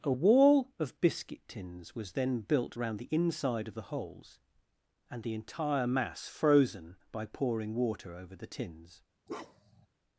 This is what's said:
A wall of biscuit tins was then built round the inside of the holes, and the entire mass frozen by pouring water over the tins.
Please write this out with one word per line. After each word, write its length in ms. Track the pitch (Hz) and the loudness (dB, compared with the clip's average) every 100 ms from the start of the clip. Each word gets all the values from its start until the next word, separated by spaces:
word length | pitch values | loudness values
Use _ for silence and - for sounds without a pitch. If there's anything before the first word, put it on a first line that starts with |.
A 80 | 151 | -2
wall 600 | 123 175 254 277 285 247 _ | 2 6 8 8 6 2 _
of 200 | 147 _ | -6 _
biscuit 400 | 170 - - - - | 2 2 -12 -14 -12
tins 440 | 110 90 87 87 | -12 -10 -12 -10
was 200 | 120 104 | -10 -6
then 260 | - 131 123 | -2 -2 -2
built 400 | 104 143 - 120 | 0 0 0 -4
round 220 | 120 107 | -4 -4
the 100 | - | -2
inside 580 | 160 170 - 135 117 107 | 0 0 0 -2 -2 -6
of 60 | |
the 200 | 107 101 | -10 -8
holes, 460 | 143 90 87 - _ _ _ _ _ _ _ _ | -8 -8 -12 -20 _ _ _ _ _ _ _ _
and 140 | 123 | -8
the 120 | 113 | -6
entire 520 | 110 107 - 147 143 123 | -6 -8 -6 -2 0 0
mass 400 | 131 101 - - | 0 -2 -8 -16
frozen 720 | - 151 147 131 95 82 92 _ | 0 6 8 6 -2 -16 -20 _
by 120 | 110 | -8
pouring 520 | 110 - 131 113 107 113 | -8 -4 -2 0 -2 -2
water 360 | 120 104 92 | -2 -2 -10
over 220 | 87 90 | -14 -14
the 120 | 90 110 | -14 -12
tins. 560 | - 101 80 85 - _ _ _ - - _ _ _ _ _ _ | -8 -10 -10 -20 -20 _ _ _ -12 -12 _ _ _ _ _ _